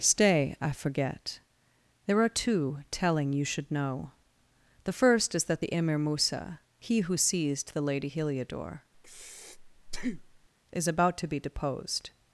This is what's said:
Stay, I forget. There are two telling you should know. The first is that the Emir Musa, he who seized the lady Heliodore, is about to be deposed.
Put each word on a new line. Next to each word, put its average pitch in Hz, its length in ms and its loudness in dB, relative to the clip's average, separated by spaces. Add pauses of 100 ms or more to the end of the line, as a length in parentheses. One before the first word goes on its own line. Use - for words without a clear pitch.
Stay, 175 580 4
I 151 120 0
forget. - 680 -4 (640)
There 202 140 4
are 226 80 4
two 147 500 0 (100)
telling 156 440 0
you 143 120 0
should 143 240 -6
know. 139 400 -2 (760)
The 190 80 -2
first 233 420 4
is 165 80 2
that - 180 0
the - 160 -2
Emir 160 240 2
Musa, 151 640 -2 (180)
he 226 220 0
who 175 160 0
seized 147 580 0
the 156 60 0
lady 143 260 0
Heliodore, 143 800 -4 (1900)
is 170 160 -2
about 175 320 2
to 170 80 -4
be 147 120 -4
deposed. - 680 -6 (240)